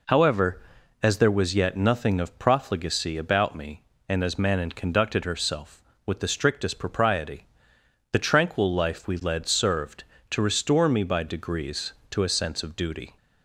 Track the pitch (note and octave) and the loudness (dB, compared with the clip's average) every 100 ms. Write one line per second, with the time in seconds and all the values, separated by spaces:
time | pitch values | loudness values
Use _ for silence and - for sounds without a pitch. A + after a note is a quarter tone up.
0 | - C3+ E3 G#2 F2+ - - - _ _ | 2 4 4 4 0 -2 -18 -20 _ _
1 | G#2+ G#2 A2+ G2+ F2+ G2 F#2 F#2 G#2 A#2+ | 2 4 4 4 2 2 2 2 2 2
2 | A2+ F#2 F2 - - C3+ - F2+ E2+ - | 0 0 -2 0 2 2 0 -6 -2 -4
3 | E2+ D#2+ D#2+ G2 G#2 - D2 D2+ _ _ | -4 -6 0 2 2 -4 -12 -14 _ _
4 | - F#2+ F2+ E2+ G2 F#2+ E2+ - F#2 F#2+ | -4 -2 0 0 0 0 -2 -4 0 0
5 | A2 G#2 F2 E2+ - D2 D2 - _ _ | 2 -2 -4 -4 -4 -6 -12 -20 _ _
6 | - F#2+ F#2 - C#3+ - F#2+ - F#2 - | -6 -4 -4 0 0 0 -8 -6 -8 0
7 | A2+ F#2 D2+ C#2+ _ _ _ _ _ _ | 2 2 -4 -14 _ _ _ _ _ _
8 | _ A2+ - D3 F3 - F#2+ F2+ E2 - | _ -2 2 2 2 0 2 2 0 -2
9 | - F2+ F2 E2 D#2+ - G#2+ E2 D2 - | -6 -4 -2 -2 -2 0 2 0 -4 -12
10 | - - _ - G#2 - - D3 E3 A#2 | -20 -20 _ 0 0 0 2 2 4 2
11 | F2+ F2 D#2+ E2 - E2+ C#2+ D2+ - - | 2 -2 -2 -6 -4 -4 -4 -8 -10 -14
12 | _ - F2+ - E2+ D#2+ D#2+ D#2 E2+ D#2 | _ -2 0 0 -4 -6 -10 -6 -6 -6
13 | - _ _ _ | -12 _ _ _